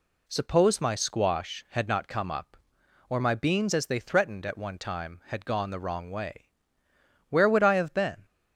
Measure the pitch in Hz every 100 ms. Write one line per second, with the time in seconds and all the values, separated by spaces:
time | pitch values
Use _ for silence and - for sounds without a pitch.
0 | _ _ _ - - 165 196 208 127 107
1 | - 113 98 85 - - - 120 107 101
2 | - 113 92 73 - - _ _ _ _
3 | _ 123 123 113 151 190 214 170 - 120
4 | - 185 196 101 101 101 104 92 - 87
5 | 82 87 - 107 - 110 98 95 90 87
6 | 87 98 101 - _ _ _ _ _ _
7 | _ _ _ 151 208 220 202 196 165 190
8 | 185 95 _ _ _